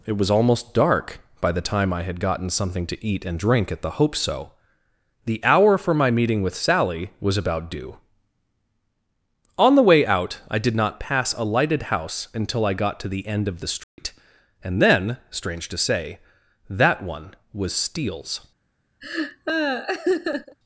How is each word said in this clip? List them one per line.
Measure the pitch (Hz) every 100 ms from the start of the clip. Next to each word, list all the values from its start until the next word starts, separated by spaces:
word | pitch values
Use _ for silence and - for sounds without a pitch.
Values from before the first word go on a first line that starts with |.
It | - 104
was | 98
almost | 104 120 120 -
dark. | - 156 98 - - - -
By | 87
the | 87
time | - 104 98
I | 87
had | 85 87
gotten | 95 87 92
something | - 95 90 85
to | -
eat | 110 95
and | 92 85
drink | 101 123 92
at | 85
the | 80 -
Hope | 151
So, | - - 71 73 _ _ _ _ _ _ _
the | - 113
hour | 117 160 208 196
for | -
my | 151 131
meeting | 117 117 107
with | 92
Sally | - - 180 104 85 90 _
was | 101
about | 98 85 80 85
due. | 80 64 - _ _ _ _ _ _ _ _ _ _ _ _ _ _ _ -
On | 233
the | 277
way | 220 160
out | 110 95 90 - -
I | 110
did | 117
not | 110 107 -
pass | - 135 120
a | -
lighted | 110 110 151 147
house | - 90 80 - -
until | 113 104 120
I | 107
got | 98 101 -
to | 98
the | 98
end | 104 104 101
of | 85
the | -
street; | - - - - - _ _ _ _
and | 95 92
then | 214 123 98 127 _
strange | - 95 85 -
to | 85
say, | - 92 76 - _ _ _ _ _
that | 98 151 -
one | 95 78 80 - _
was | 104 92
Steele's. | - - 170 127 82 - - - _ _ _ _ _ 311 339 294 - - 320 294 247 - 370 - 359 339 285 - -